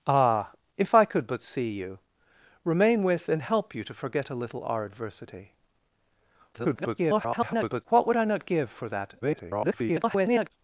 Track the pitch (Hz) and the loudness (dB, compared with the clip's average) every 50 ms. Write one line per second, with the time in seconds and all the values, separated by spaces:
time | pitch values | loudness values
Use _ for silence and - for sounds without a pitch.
0 | _ - 139 139 131 120 113 107 92 - - _ _ _ _ - 196 - - 226 | _ 4 4 6 6 6 4 2 0 -4 -12 _ _ _ _ -4 0 6 6 6
1 | 214 - - 180 123 104 127 - - - - 139 123 113 104 101 92 92 95 92 | 6 6 2 -2 -2 -2 -6 -6 -6 -8 -6 -4 -4 -4 -4 -6 -8 -10 -12 -16
2 | _ _ _ _ _ _ _ _ _ _ _ _ _ 170 165 175 208 226 240 220 | _ _ _ _ _ _ _ _ _ _ _ _ _ 0 4 4 4 4 4 4
3 | 190 185 175 160 - - 160 160 127 - 220 214 196 - - 117 104 - 110 - | 2 2 2 0 0 -2 -2 -2 0 0 0 0 0 -2 -10 -10 -10 -10 -10 -8
4 | - 127 - 147 135 - 135 120 120 117 - 123 127 120 117 110 107 101 104 113 | -8 -4 -2 -4 -4 -2 -6 -8 -8 -6 -8 -8 -6 -4 -4 -4 -4 -6 -8 -10
5 | 117 104 - - 113 - - 92 98 101 _ _ _ _ _ _ _ _ _ _ | -10 -10 -10 -14 -16 -16 -16 -18 -18 -20 _ _ _ _ _ _ _ _ _ _
6 | _ _ _ _ _ _ _ _ - _ _ - 160 170 127 - - 117 214 - | _ _ _ _ _ _ _ _ -20 _ _ -4 -2 -2 -2 0 -2 -4 -2 0
7 | 180 156 147 214 - 117 247 226 233 - 233 226 220 214 - 117 - - 226 240 | 2 2 2 2 0 -2 -2 -2 -2 -2 -2 -2 -2 -2 -4 -6 -2 2 2 4
8 | - 220 233 233 226 214 208 170 - - 175 160 139 107 - - 127 107 110 101 | 4 4 0 0 0 0 -2 -4 -2 -2 -2 -2 -2 -2 -6 -10 -10 -6 -6 -6
9 | 98 - - - - 139 156 - 107 85 101 104 107 165 - - 120 - 170 180 | -6 -8 -10 -6 -4 -4 -4 -4 -6 -6 -4 -2 -2 -2 -2 -2 -2 -2 0 0
10 | - 226 - 196 185 214 247 233 196 - _ _ | 0 0 2 2 2 2 2 0 0 -2 _ _